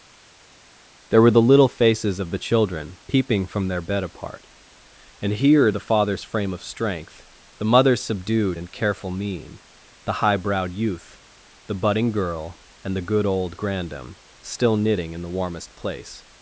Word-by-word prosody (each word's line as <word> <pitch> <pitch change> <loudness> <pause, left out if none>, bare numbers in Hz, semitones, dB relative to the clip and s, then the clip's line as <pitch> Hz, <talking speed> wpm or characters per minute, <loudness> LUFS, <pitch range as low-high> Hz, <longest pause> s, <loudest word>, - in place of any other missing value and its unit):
There 110 - +7
were 120 +1 +8
the 115 0 +6
little 135 +2 +8
faces 110 -5 +2
of 90 -4 -5
the - - -3
children, 90 -7 -1
peeping 120 -8 +1
from 95 0 -4
their 90 -1 -3
bed 100 +3 -3
apart, 90 - -11 0.7
and 100 0 -2
here 140 0 +5
the 105 0 -2
father's 105 -2 0
frame 100 -3 -3
of 90 - -9
strength, - - -7 0.3
the 105 - -4
mother's 125 +1 +5
subdued 100 -2 -2
and 85 +1 -11
careful 100 -3 -3
mien, 95 -2 -7 0.5
the - - -2
high 105 -1 +2
browed 95 -2 -3
youth, 100 -5 -5 0.5
the 105 - -5
budding 110 +4 +1
girl, 85 -5 -5 0.2
and 95 0 -4
the 95 - -3
good 105 +2 0
old 90 -3 -2
grandam, 85 -10 -6 0.3
still 115 -3 0
knitting 105 -6 -1
in 85 +1 -10
the 85 +2 -7
warmest 90 -3 -6
place. - - -9
100 Hz, 160 wpm, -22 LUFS, 90-110 Hz, 0.7 s, were